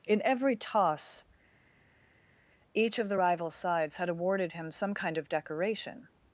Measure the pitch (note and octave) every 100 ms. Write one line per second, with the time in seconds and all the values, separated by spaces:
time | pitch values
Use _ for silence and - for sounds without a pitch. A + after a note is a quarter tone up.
0 | - G#3+ - C4 C4+ A3+ - A3 F3+ D3+
1 | - - - _ _ _ _ _ _ _
2 | _ _ _ _ _ _ _ G#3+ A3 A3
3 | G3+ G3 F3+ F3 E3+ - F#3 E3+ D#3 -
4 | F3 E3+ F3+ G3 F3 E3+ D#3+ - G3+ G3+
5 | F#3 D#3+ D3 D#3 - D#3 G3 G#3+ - -
6 | - _ _